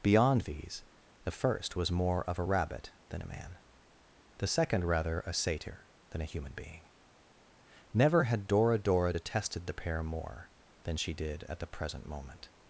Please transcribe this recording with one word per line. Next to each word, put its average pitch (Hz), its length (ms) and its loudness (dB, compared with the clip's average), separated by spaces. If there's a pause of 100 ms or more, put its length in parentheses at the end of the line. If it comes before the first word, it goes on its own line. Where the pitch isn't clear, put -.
Beyond 113 400 6
these, - 420 -8 (420)
the 90 60 -2
first - 440 -2
was 87 160 0
more 90 320 2
of 87 160 -4
a 87 60 0
rabbit 92 480 -2 (180)
than, 82 120 -8
a 85 60 -10
man; - 300 -12 (800)
the 101 100 -2
second 101 380 2
rather 82 360 2
a 90 120 -6
satyr - 540 -4 (240)
than 85 100 -4
a 76 100 -6
human 69 220 -6
being. 80 300 -14 (1080)
Never 151 320 6
had 110 240 0
Dora 113 300 6
Dora 90 340 4
detested 87 560 -4
the 87 80 -6
pair 80 300 -4
more 80 480 -6 (320)
than 80 140 -2
she - 180 -4
did 78 300 -6
at - 160 -8
the - 80 -6
present - 380 -8
moment. 69 440 -12 (200)